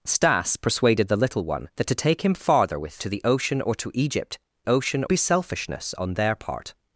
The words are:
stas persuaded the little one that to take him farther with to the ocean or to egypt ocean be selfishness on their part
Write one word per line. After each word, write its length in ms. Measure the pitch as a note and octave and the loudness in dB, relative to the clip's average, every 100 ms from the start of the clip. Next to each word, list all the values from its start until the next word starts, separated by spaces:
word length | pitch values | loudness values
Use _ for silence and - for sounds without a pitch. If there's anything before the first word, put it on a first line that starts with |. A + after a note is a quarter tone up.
stas 540 | - - E3 G2 - - | -4 2 4 4 0 -2
persuaded 520 | A#2 - A#2+ A2 G2 | -2 2 4 4 2
the 120 | G#2 | 2
little 240 | B2+ - | 0 0
one 240 | D#2+ C#2+ B1+ | -4 -6 -6
that 100 | - - | -6 -2
to 80 | |
take 300 | B2+ D3+ E3 | 0 0 0
him 80 | G3 | 0
farther 460 | F#3 - C#3+ G2 D2+ | 0 2 4 4 -2
with 200 | D2+ - | -8 -8
to 120 | - | -6
the 120 | G2+ | -2
ocean 380 | A#2+ C3 - C#3 | 0 0 0 -2
or 140 | A2 A2+ | -2 -2
to 160 | - | -4
egypt 460 | B2 C#3+ - - - _ _ - | -2 0 -2 -6 -14 _ _ 0
ocean 380 | B2+ - C3+ - | 2 2 -2 0
be 80 | F#3 | 0
selfishness 800 | - F3+ F3+ G#2+ - C2+ - - | 2 0 0 -6 -6 -8 -8 -6
on 200 | F#2 F2+ | -4 0
their 200 | G#2+ A2 | 0 0
part 380 | - B1 - - _ | -6 -8 -10 -18 _